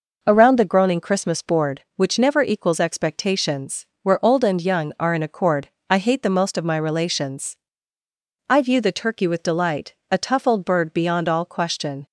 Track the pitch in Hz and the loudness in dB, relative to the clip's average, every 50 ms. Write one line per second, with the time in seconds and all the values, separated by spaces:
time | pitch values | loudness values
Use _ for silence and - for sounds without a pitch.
0 | _ _ _ _ _ 214 208 214 226 254 269 240 214 170 - 190 190 190 175 170 | _ _ _ _ _ 2 6 8 8 8 6 4 2 2 2 2 2 2 0 -2
1 | - - 202 196 - 175 165 - - - 170 160 151 143 135 - _ _ _ - | -2 -2 -4 -2 -2 -4 -4 -4 -2 -2 0 0 0 -2 -4 -8 _ _ _ -2
2 | 190 180 - - 240 277 294 302 269 - 214 _ - 175 165 - 175 165 - - | -2 0 2 2 2 2 2 2 0 0 -2 _ 0 -2 0 0 -2 -2 -2 -4
3 | - 156 - - - 202 190 190 - - 147 139 135 143 - - - _ _ _ | -6 -6 -6 -4 -4 -2 -2 -2 -2 -4 -4 -6 -6 -10 -12 -12 -12 _ _ _
4 | _ 190 190 - - 220 262 277 247 208 185 175 165 190 185 170 151 147 - - | _ 0 0 2 4 2 4 4 2 2 0 0 -2 -2 -2 -2 -2 -4 -6 -4
5 | 165 170 170 160 156 151 - - 170 170 151 143 139 _ _ _ _ _ 190 196 | -2 -2 -2 -2 -4 -6 -4 -2 0 0 0 0 -4 _ _ _ _ _ -2 0
6 | 185 226 262 269 - 202 190 185 190 190 - 190 165 165 160 156 156 156 156 160 | 2 0 -2 0 0 0 0 2 0 0 -2 -4 -2 -2 -2 -2 -2 -2 -2 -4
7 | 170 175 - - 151 135 135 139 - - - _ _ _ _ _ _ _ _ _ | -4 -4 -4 -6 -6 -6 -8 -10 -12 -12 -14 _ _ _ _ _ _ _ _ _
8 | _ _ _ _ _ _ _ _ _ - 254 294 262 247 254 262 220 196 - - | _ _ _ _ _ _ _ _ _ 0 0 2 2 2 0 2 2 0 -4 -2
9 | - 226 220 - 190 170 170 170 _ 180 160 170 180 170 151 135 - - _ _ | -6 -6 -2 -2 -2 -2 -2 -2 _ -2 0 0 0 -2 -2 -6 -8 -12 _ _
10 | _ _ 190 185 - - 262 269 - 262 233 202 175 - 180 175 165 160 _ 170 | _ _ -4 -4 0 -2 -2 0 2 2 0 2 0 0 0 0 0 0 _ -2
11 | 165 175 175 175 170 170 165 165 175 _ - - 175 170 - - - 151 139 139 | -2 0 -2 -2 0 0 0 -2 -2 _ -4 -4 -4 -4 -4 -6 -6 -8 -8 -8
12 | 147 _ | -12 _